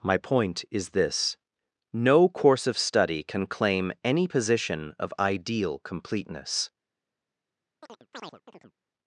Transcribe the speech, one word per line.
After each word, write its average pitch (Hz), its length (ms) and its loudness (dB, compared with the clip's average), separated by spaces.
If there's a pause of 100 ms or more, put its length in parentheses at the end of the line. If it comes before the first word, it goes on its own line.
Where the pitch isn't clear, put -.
My 95 160 2
point 101 540 -2
is, 101 200 -6
this - 460 -2 (560)
no 139 380 6
course 135 360 4
of 117 120 0
study 82 440 0
can 98 240 -4
claim 95 460 0 (120)
any 165 240 0
position 104 760 -2
of 90 180 -6
ideal 98 640 -2
completeness. - 880 -8 (2250)